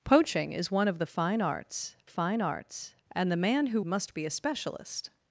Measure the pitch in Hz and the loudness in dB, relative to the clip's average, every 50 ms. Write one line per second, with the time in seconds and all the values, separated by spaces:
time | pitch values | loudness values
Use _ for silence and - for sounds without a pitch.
0 | _ - 262 311 330 - - 170 151 147 165 - 175 - 196 196 202 208 180 160 | _ 6 6 6 6 4 0 -2 -2 -2 -4 -4 -2 0 2 2 2 2 2 0
1 | 165 - - 175 165 175 208 226 202 156 - 78 - _ - - - - - _ | -4 -2 0 0 0 0 2 0 0 0 -2 -4 -8 _ -10 -10 -8 -10 -12 _
2 | _ - - - 170 175 214 233 202 156 143 - - _ - - - - _ _ | _ -8 -4 -2 -2 0 0 0 0 -2 -2 -4 -8 _ -14 -14 -14 -16 _ _
3 | _ _ - 175 185 180 175 170 180 202 247 285 294 254 220 220 196 165 180 202 | _ _ -2 0 2 2 2 2 4 4 4 4 2 2 2 0 0 0 -2 -2
4 | - - _ 160 156 156 - - - 294 294 - - - - - - - - - | -2 -4 _ -6 -4 -4 -4 -2 -2 -4 -4 -2 -4 -6 -6 -8 -12 -10 -10 -12
5 | - - _ _ _ _ | -12 -12 _ _ _ _